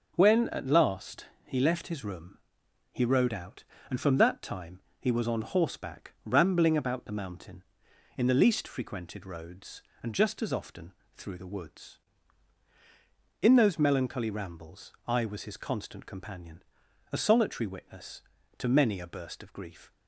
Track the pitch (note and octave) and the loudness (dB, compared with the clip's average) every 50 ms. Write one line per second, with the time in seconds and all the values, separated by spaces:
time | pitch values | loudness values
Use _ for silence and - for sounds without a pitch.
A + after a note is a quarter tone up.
0 | _ _ _ - F#3 G#3 A3 A#3 A#3 - - C3+ - C3 C#3+ E3+ D3+ G#2+ F#2+ F#2 | _ _ _ 6 6 8 8 6 4 0 -2 -4 0 4 6 6 6 4 2 -4
1 | - - - - - - _ _ _ - - B2+ C3 D#3 E3+ E3 - - E3+ C#3 | -8 -14 -16 -16 -18 -20 _ _ _ -4 0 2 2 2 2 0 -4 -8 -8 -6
2 | - G#2 F#2+ E2+ E2 F2+ - _ _ _ _ _ _ _ _ _ _ _ _ - | -6 -8 -8 -8 -12 -16 -20 _ _ _ _ _ _ _ _ _ _ _ _ 0
3 | B2 A#2 C3+ C3 B2+ B2 A2+ F2+ F2 F#2 - - - _ - - - - C3 A#2+ | 2 2 4 2 2 0 -2 -4 -8 -12 -16 -20 -20 _ -20 -20 -8 -6 -6 0
4 | - D3 C3 C3+ G#3+ B3+ - - - - G#2 F#2 F2 E2 F#2 G2 _ _ _ _ | 2 2 4 6 4 4 2 -4 -8 -8 -8 -8 -8 -10 -14 -16 _ _ _ _
5 | - B2+ A#2 A#2 A#2 A#2 A#2 A2+ A2 - - F#3 E3+ - - - - E2+ - - | -2 0 0 2 0 0 -2 -2 -4 -2 0 0 0 0 -2 -8 -10 -10 -10 -12
6 | _ - _ _ _ A2 A2 C#3 E3+ G3 F#3 E3+ E3 E3 D#3+ D3+ C3+ B2+ B2 B2 | _ -20 _ _ _ 2 2 4 4 4 4 4 4 4 4 2 0 -2 -4 -4
7 | _ - G#2 G#2 G2 F2+ F2+ F2 - - F2+ F2+ _ _ _ _ _ _ _ _ | _ -8 -6 -6 -6 -6 -8 -10 -12 -16 -16 -18 _ _ _ _ _ _ _ _
8 | _ _ _ - B2 B2 B2+ C3 F#3 A#3+ - - - - - - A2 - - F#2 | _ _ _ 0 2 4 4 6 6 4 4 0 -8 -8 -8 -8 -6 -6 -6 -10
9 | F2+ - - G2+ F2 F#2+ F2 E2 E2 E2+ F2+ G2 - - - - _ _ _ _ | -10 -10 -12 -12 -10 -10 -10 -10 -10 -12 -14 -16 -16 -18 -18 -18 _ _ _ _
10 | - A#2 A2 - G#3 G#3 - - A#3+ E3+ C#3 G2 - - _ - E2+ F#2 _ _ | -8 -6 0 0 0 0 0 -6 -4 -2 -2 -4 -4 -8 _ -14 -16 -16 _ _
11 | _ _ _ - - A2+ F#2 F2 F#2+ F2+ G2+ G2 E2+ D#2 _ - - - - _ | _ _ _ -12 -10 -8 -8 -8 -8 -6 -6 -6 -8 -8 _ -20 -20 -20 -20 _
12 | _ _ _ _ _ _ _ _ _ _ _ _ _ _ _ _ _ - _ _ | _ _ _ _ _ _ _ _ _ _ _ _ _ _ _ _ _ -20 _ _
13 | _ _ _ _ _ _ _ _ - A#3 C4 B3+ A3 G#3 E3+ - D3 D3 C#3+ C3+ | _ _ _ _ _ _ _ _ 6 8 8 8 8 6 6 4 4 4 4 4
14 | C3 A#2+ - C3 A2+ A2 G2+ G#2+ G2+ F2 E2+ D#2+ E2+ D#2+ F2+ - - - - _ | 2 0 -2 -2 -2 -2 -2 -4 -6 -6 -8 -12 -14 -14 -16 -18 -20 -20 -20 _
15 | _ - A#2+ B2 A#2 G#2 G#2 G2+ - G#2+ G2 - - - B2+ G#2+ - - - - | _ -2 0 0 0 -2 -4 -8 -10 -10 -12 -10 -6 -4 -4 -4 -4 -10 -14 -14
16 | - - G#2+ F#2 - - G2 F2+ F2 E2 D#2+ D#2+ _ _ _ _ _ _ _ _ | -12 -10 -10 -10 -8 -10 -10 -10 -12 -14 -16 -16 _ _ _ _ _ _ _ _
17 | _ _ - - - - A3 B3 A3 - - - A#2 G2 F#2 F2+ _ _ - F#2 | _ _ -6 -4 2 4 4 4 4 0 -2 -4 -4 -4 -4 -10 _ _ -16 -16
18 | - - - - _ _ _ _ _ _ _ _ - A#2+ B2+ D3 C#3+ A2+ G2+ F2+ | -14 -16 -18 -18 _ _ _ _ _ _ _ _ 0 2 4 4 4 2 0 -4
19 | F2 E2+ - F#2 E2+ E2 - _ - G2 _ - F#2+ F2 F#2 - - - _ _ | -6 -8 -8 -10 -10 -10 -12 _ -14 -14 _ -10 -10 -10 -12 -18 -20 -20 _ _
20 | _ | _